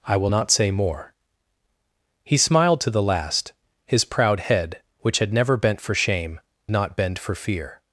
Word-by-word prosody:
I 100 - +1
will 100 +1 0
not 105 +2 0
say 105 -3 +5
more. 95 -6 -4 1.1
He 145 - +1
smiled 165 +1 +5
to 130 - -1
the 105 -2 0
last; 90 -6 -1 0.3
his - - +3
proud - - +1
head, - - -2 0.2
which 115 -1 +1
had 110 -1 -2
never 125 +3 +2
bent 105 -2 0
for 105 - -4
shame, 85 -4 -1 0.3
not 100 -2 -2
bend 95 -3 -3
for - - -6
fear. - - -7
105 Hz, 175 wpm, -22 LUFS, 95-115 Hz, 1.1 s, say